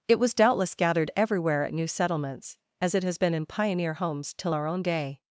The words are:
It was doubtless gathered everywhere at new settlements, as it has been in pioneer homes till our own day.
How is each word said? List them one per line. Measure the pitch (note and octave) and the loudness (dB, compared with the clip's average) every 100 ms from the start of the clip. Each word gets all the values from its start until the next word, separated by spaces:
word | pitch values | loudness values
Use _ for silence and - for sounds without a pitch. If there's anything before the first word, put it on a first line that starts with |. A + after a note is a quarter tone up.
| - | 4
It | A3+ | 4
was | A#3+ | 4
doubtless | - A3 B3 F#3 | 4 4 4 -2
gathered | - E3+ E3+ D#3 | 0 2 2 0
everywhere | - A3 G3 E3 D3 | 0 0 2 0 0
at | C#3+ | 0
new | D#3 E3 | -2 -4
settlements, | - F3+ D#3+ C#3 C3+ - - _ _ | -2 0 0 -4 -8 -14 -20 _ _
as | F3+ | 0
it | F#3+ | 0
has | F#3 E3+ | 0 0
been | F3 | 0
in | E3 D#3 | 0 -4
pioneer | - G#3+ F3+ E3+ | -2 -2 0 -2
homes | D#3 F3 C#3+ C#3+ | -2 -4 -4 -8
till | - F3 | -6 -4
our | D#3 D3+ | -2 -2
own | F3+ | -2
day. | F3 E3 C#3 C#3 _ | -2 -2 -4 -10 _